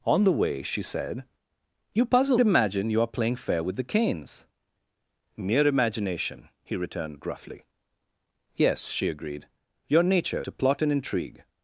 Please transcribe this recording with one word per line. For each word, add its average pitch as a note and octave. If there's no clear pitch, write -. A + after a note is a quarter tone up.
On D3+
the G3
way E2
she -
said: E2+
"You A#3+
puzzle B3+
imagine A2+
you A2
are A#2
playing A#2+
fair E2+
with F#2
the B2+
Kanes." B2+
"Mere A2
imagination," G#2
he -
returned, E2
gruffly. -
"Yes," A2+
she -
agreed; D2+
"your D#3+
nature F3
to D2+
plot C3
and D3
intrigue. F2+